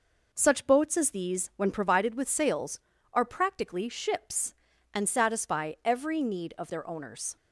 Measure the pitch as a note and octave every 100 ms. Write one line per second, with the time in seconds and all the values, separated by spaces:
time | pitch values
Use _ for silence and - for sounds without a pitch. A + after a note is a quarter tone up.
0 | _ _ _ - D4+ C4+ - C#4 D4+ F4
1 | D4 G3 F3+ F#3 - - G3 G3+ F#3+ F#3
2 | A3 A3+ C4 - D4 D3+ C#3 - _ _
3 | _ - A#3+ - F#4 - - F3+ A#3 -
4 | - - _ - - _ _ _ _ G#3
5 | G3+ C4 A3+ A3 - D#3 D#3 - A3+ B3
6 | D4+ D#4+ B3+ F#3 E3 - E3+ E3 - D#3+
7 | C3+ A#2 - - _